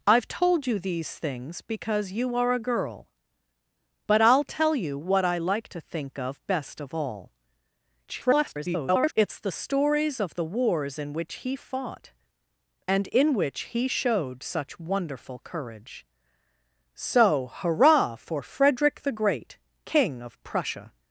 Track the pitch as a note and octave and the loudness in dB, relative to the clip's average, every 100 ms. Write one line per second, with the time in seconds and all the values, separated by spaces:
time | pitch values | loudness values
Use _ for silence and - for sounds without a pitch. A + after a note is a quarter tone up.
0 | - A#3+ - - F4+ F4 B3+ G#3 F3+ E3+ | 4 4 2 0 2 2 0 -2 -2 -4
1 | D#3 - D3+ B2+ B2+ F3 - A3 - G#3+ | -6 -6 -6 -4 -8 -12 -8 -8 -2 -2
2 | G3 G3+ B3+ A#3+ B3 B3 A#3 A#3 C#3 G2+ | -2 -4 -2 0 0 0 0 -2 -2 -8
3 | - _ _ _ _ _ _ _ _ _ | -16 _ _ _ _ _ _ _ _ _
4 | - G#3+ A3+ C4+ C#4+ - D#4 D4+ D#3+ C#3 | 0 4 6 6 2 0 0 2 -2 -4
5 | E3+ F#3+ F3+ F3 E3+ G#3+ - E3+ - D#3+ | 2 2 2 0 0 -2 -4 -12 -6 -6
6 | C#3 - B2+ C#3 - F3 C#3+ - D3 D#3+ | -6 -4 -6 -6 -2 -4 -4 -12 -6 -4
7 | C#3 G#2 F2+ _ _ _ _ _ _ _ | -4 -6 -14 _ _ _ _ _ _ _
8 | _ - - D4 D4+ D3 D3+ E3+ C3+ F#3 | _ -4 2 2 2 -4 -4 -2 2 2
9 | D4+ - G#3 - G3 - - C#4 D4 D4 | 2 2 0 -2 -6 -6 -2 0 2 2
10 | D4+ C4 F#3 - D#3+ G#3 B3 E3 C#3+ C3+ | 0 -2 -4 -4 -4 0 0 0 -2 -6
11 | D3 D3 E3 - B3 C4+ - C4 A#3+ G2+ | -6 -4 -6 -6 -6 -6 -6 -6 -6 -10
12 | - _ _ _ _ _ _ _ - G3 | -16 _ _ _ _ _ _ _ 0 0
13 | F#3+ A#3+ D4 A#3+ D3 - - A#3 B3+ - | 2 2 4 2 0 -4 -6 -4 -2 -2
14 | B3 A3 C3 B2+ - E3 C#3 - E3 G3 | 0 0 -2 -6 -6 -6 -6 -10 -4 -2
15 | E3+ C3 - B2+ - E3 B2 A2 A2 - | -2 -8 -10 -14 -8 -6 -6 -10 -16 -20
16 | _ _ _ _ _ _ _ _ _ - | _ _ _ _ _ _ _ _ _ -12
17 | - B3 G#3+ D3 B2+ - F3 D#3+ C#4+ D4+ | -2 4 4 4 -2 -4 -2 6 6 6
18 | C#3 A#2 - D3+ - - C#4 B3+ D4 - | 2 -4 -6 -6 -6 2 2 4 0 0
19 | - G#3+ G#3+ C3 - - _ _ - D#4 | -6 0 0 -2 -8 -20 _ _ 0 2
20 | G3+ B2 A#2+ _ - F#3+ D3+ - G#2 _ | 2 -2 -12 _ -6 -4 -4 -10 -14 _
21 | _ | _